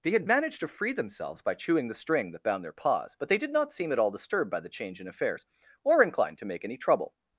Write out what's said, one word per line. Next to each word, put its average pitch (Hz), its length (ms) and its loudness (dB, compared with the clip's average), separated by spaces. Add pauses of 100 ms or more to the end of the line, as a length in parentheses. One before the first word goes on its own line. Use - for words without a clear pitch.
They 165 80 0
had 208 140 2
managed 277 360 0
to 160 80 -4
free 226 240 -4
themselves 101 500 -6
by 95 120 0
chewing 147 340 2
the 110 60 -6
string 117 380 -2
that 82 100 -14
bound 98 220 0
their 80 80 -8
paws, 101 460 -2
but 143 100 -6
they 202 100 4
did 285 140 -4
not 294 200 0
seem 165 200 -4
at 120 60 2
all 107 120 4
disturbed 107 400 -2
by 87 100 -2
the 85 100 -12
change 92 300 -10
in 92 80 -10
affairs 104 380 -4 (380)
or 302 180 6
inclined 101 360 2
to - 80 -12
make 90 180 -6
any 120 140 -8
trouble. - 360 2 (240)